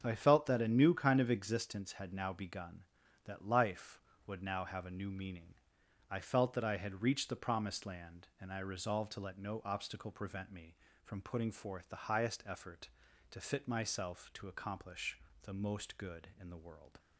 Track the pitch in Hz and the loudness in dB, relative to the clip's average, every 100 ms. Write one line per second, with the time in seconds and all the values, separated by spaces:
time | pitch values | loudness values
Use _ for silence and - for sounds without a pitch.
0 | 123 110 143 151 - 120 113 117 156 165 | -2 4 8 8 8 2 6 8 8 8
1 | 143 135 120 117 98 113 - 104 95 - | 6 6 6 2 2 -2 0 -6 -6 -8
2 | 95 95 95 92 95 95 87 87 - _ | -6 -2 -4 -4 -6 -6 -8 -12 -18 _
3 | _ _ - 98 98 120 113 90 - - | _ _ -12 -10 4 6 6 2 -12 -20
4 | _ - - 95 95 92 90 95 90 90 | _ -18 -8 -4 -2 -2 -2 -4 -6 -4
5 | 98 95 95 90 85 - _ _ _ _ | -4 -4 -6 -8 -14 -20 _ _ _ _
6 | _ 98 - 127 127 123 113 101 101 95 | _ -6 4 4 6 4 0 0 -4 2
7 | 117 139 - 120 - 113 107 - 104 90 | 2 4 0 -2 0 2 0 -4 -6 -8
8 | 85 85 - _ 95 95 95 92 - 107 | -10 -14 -18 _ -8 -4 -4 -4 0 0
9 | 104 - 98 95 101 110 101 101 - 101 | 0 -6 -8 -6 -4 -4 -2 -4 -4 -8
10 | 107 - 101 98 98 92 82 - - _ | -10 -6 -6 -6 -8 -12 -14 -20 -20 _
11 | - 101 - 123 113 - 104 92 - - | -10 -8 -2 0 0 -2 -8 -8 -8 -10
12 | - 107 117 - 104 95 90 85 - - | 0 2 2 -2 -8 -8 -10 -14 -18 -20
13 | - - - 104 - 139 - 117 110 - | -20 -20 -16 -12 -4 -4 0 0 0 -2
14 | 90 87 - - 98 - 107 95 92 87 | -4 -6 -12 -12 -10 -8 -6 -6 -8 -6
15 | - - - - - 98 104 104 - - | -6 -8 -20 -18 -8 -2 -2 -2 -6 -8
16 | 95 85 80 - 90 85 82 78 67 - | -8 -10 -14 -14 -12 -12 -12 -16 -18 -20
17 | _ | _